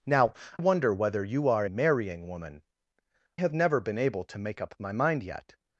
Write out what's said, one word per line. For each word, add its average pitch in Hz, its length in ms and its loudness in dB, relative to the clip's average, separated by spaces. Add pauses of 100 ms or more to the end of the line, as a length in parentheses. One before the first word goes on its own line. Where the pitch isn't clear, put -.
Now, 135 280 4 (220)
wonder 170 380 2
whether 98 300 0
you 135 240 0
are 107 200 2
marrying 101 600 0
woman? 82 360 -12 (720)
have 170 180 -2
never 156 280 2
been 104 160 -4
able 113 280 0
to - 140 -12
make 104 220 -8
up 87 180 -8
my 98 120 -6
mind 135 320 0
yet." - 320 -12 (240)